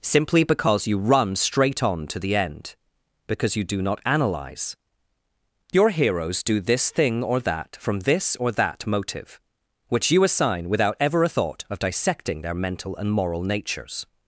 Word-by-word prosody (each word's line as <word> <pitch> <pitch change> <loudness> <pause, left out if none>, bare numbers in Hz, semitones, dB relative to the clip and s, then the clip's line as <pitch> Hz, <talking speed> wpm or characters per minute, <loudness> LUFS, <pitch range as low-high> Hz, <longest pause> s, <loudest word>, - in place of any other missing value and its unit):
Simply 155 +2 +4
because 115 -11 +2
you 105 -1 +1
run 110 -1 +3
straight 135 +7 +2
on 85 -10 -1
to - - -6
the 100 +2 -1
end; 90 -8 -3 0.5
because - - -1
you 105 - -1
do 95 +1 -3
not 100 +2 -2
analyze. 100 - -1 1.0
Your 200 +4 +6
heroes 90 - 0
do 110 -2 +1
this 120 +7 +2
thing 125 -7 +1
or 125 0 0
that 80 - -5
from 100 -2 -3
this 170 - +2
or 125 -1 -1
that 105 - -1
motive, 105 -2 -5 0.5
which 120 +4 +2
you 185 +3 +6
assign 90 - +1
without 105 0 +1
ever 155 +4 +3
a 170 - +3
thought - - -3
of - - -7
dissecting 75 - -2
their 85 +2 -5
mental 95 +1 -5
and 105 0 -3
moral 90 -4 -1
natures. 105 +1 -4
105 Hz, 170 wpm, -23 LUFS, 95-135 Hz, 1.0 s, Your